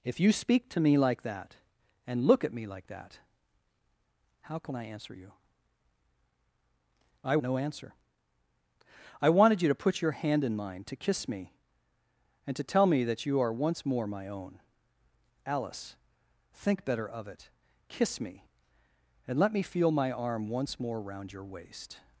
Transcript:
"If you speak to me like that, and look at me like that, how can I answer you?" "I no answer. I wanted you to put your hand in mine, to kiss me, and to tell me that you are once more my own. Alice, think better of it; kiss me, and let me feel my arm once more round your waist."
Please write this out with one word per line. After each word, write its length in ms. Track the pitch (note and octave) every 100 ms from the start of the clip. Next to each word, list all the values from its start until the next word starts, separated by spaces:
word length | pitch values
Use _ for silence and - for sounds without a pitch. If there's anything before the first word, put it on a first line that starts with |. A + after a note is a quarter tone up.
"If 160 | B2+ A#2+
you 120 | F#3+
speak 380 | - - A#3+ -
to 100 | F3+
me 180 | D#3 C#3+
like 240 | C3 A#2+
that, 360 | A#2 G2 F2 - _ _ _ _ -
and 180 | B2
look 180 | C3+ C4
at 100 | -
me 120 | A#2
like 220 | G#2+ F#2+ -
that, 320 | F#2 - - _ _ _ _ _ _ _ _ _ _ _ _
how 160 | - D#3
can 180 | -
I 80 | C3
answer 300 | A2 G#2+ -
you?" 200 | F#2+ F#2+ _ _ _ _ _ _ _ _ _ _ _ _ _ _ _ _ _ _ _
"I 140 | C3 D3
no 160 | B2+ C3
answer. 380 | C#3+ - - - _ _ _ _ _ _ _ _ _ - - -
I 60 | D3
wanted 340 | E3+ A3 G3+
you 40 | E3
to 160 | C#3
put 180 | G3 -
your 100 | D#3+
hand 320 | D3+ D3 D3+
in 120 | C3+
mine, 280 | G#2+ G2+ F#2
to 120 | -
kiss 320 | C#3 - F#3+ -
me, 260 | G2+ F2 _ _ _ _ _ _ _ _ _
and 100 | -
to 80 | C3+
tell 220 | C3+ G3
me 180 | G3 C#3+
that 200 | A#2 A2+
you 140 | C#3+ C#3
are 140 | A#2+
once 300 | A2+ D3+ E3+
more 220 | C#3 B2
my 220 | G#2 G2+ F#2+
own. 320 | G2+ F#2 F#2+ _ _ _ _ _ _ _ _ -
Alice, 480 | C#3+ G#2 - - - _ _ _ _ _
think 320 | - G3+ G3
better 240 | - A#2 G#2+
of 180 | A2+ G2+
it; 220 | F2 - _ _ _ _
kiss 320 | - A#3+ -
me, 260 | G#2 F#2 _ _ _ _ _ _ _ _ -
and 120 | C3
let 120 | G#3
me 120 | G#3+
feel 280 | F3+ F3 E3
my 200 | D3+ C3
arm 360 | A#2 A#2+ A2+ G#2+
once 320 | A#2+ C#3+ -
more 220 | A#2+ A2+
round 320 | G2 G2 G2
your 120 | F#2+
waist." 560 | G2 F#2 E2+ - - - _ _